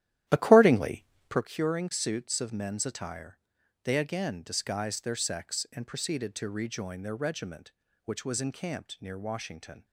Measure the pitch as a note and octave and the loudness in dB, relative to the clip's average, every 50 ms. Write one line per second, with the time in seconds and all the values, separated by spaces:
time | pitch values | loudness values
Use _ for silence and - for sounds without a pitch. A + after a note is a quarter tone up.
0 | _ _ _ _ _ _ - - - - A3+ A3+ A3 F3+ C3 G2 D2+ D2+ D2+ - | _ _ _ _ _ _ 2 2 10 12 12 12 12 10 8 6 4 -2 -4 -8
1 | - _ _ _ _ _ - C3 A#2 - - - D#3+ D#3 E3 E3+ F3+ F3+ - - | -12 _ _ _ _ _ -2 -2 -2 -2 -6 -4 -2 -2 -2 -4 -6 -6 -4 -4
2 | - B2 A2 A#2+ B2 - - - B2+ A2+ A2+ G#2 G2+ G2 G2+ G#2 - C3+ - - | -2 -2 -4 -4 -4 -6 -4 -4 -4 -4 -4 -6 -4 -4 -4 -4 -6 -6 -6 -8
3 | F#2+ E2+ E2 E2 D#2+ D#2+ - _ _ _ _ _ _ _ _ _ _ B2+ B2 D3 | -10 -8 -8 -10 -12 -16 -20 _ _ _ _ _ _ _ _ _ _ 0 0 0
4 | D3+ C#3+ E3+ F3+ G3 D#3 G2 E2+ E2+ - F#2 - - - G2+ G2+ G#2+ G#2+ G2+ - | 0 -2 -4 -4 -4 -4 -6 -8 -8 -6 -6 -4 -4 -2 -2 -2 -2 -4 -4 -4
5 | - A#2 A#2+ - - - F#2+ E2+ - - - - - - - B2 A#2+ - - - | -4 -4 -4 -2 -2 -4 -4 -6 -6 -6 -6 -6 -6 -6 -8 -10 -10 -8 -6 -6
6 | - - D#3+ C3+ A#2+ G2+ - - A#2 G#2 G2+ G#2 A#2 A#2 - - G2+ F#2 F2+ F#2 | -4 -4 -2 -4 -4 -6 -6 -6 -6 -6 -4 -4 -6 -4 -6 -8 -8 -8 -8 -8
7 | F#2+ G#2 A2 A2+ D3 D3+ D#3+ - - F#2 D#2+ - - - _ _ _ _ _ _ | -8 -8 -6 -4 -4 -6 -6 -6 -10 -10 -10 -12 -16 -20 _ _ _ _ _ _
8 | _ - G#2+ - - C3+ B2 A#2+ C3+ C3+ C3+ - - F3 D3 G2 G2 - - _ | _ -8 -8 -6 -4 -4 -4 -2 -2 -4 -6 -6 -8 -6 -6 -8 -10 -12 -16 _
9 | - F#2+ F#2+ G2 G2+ G#2+ A2 A2+ - - E2 D#2+ - - - F#2 - _ | -10 -10 -10 -8 -6 -6 -6 -6 -8 -12 -14 -14 -14 -16 -18 -18 -20 _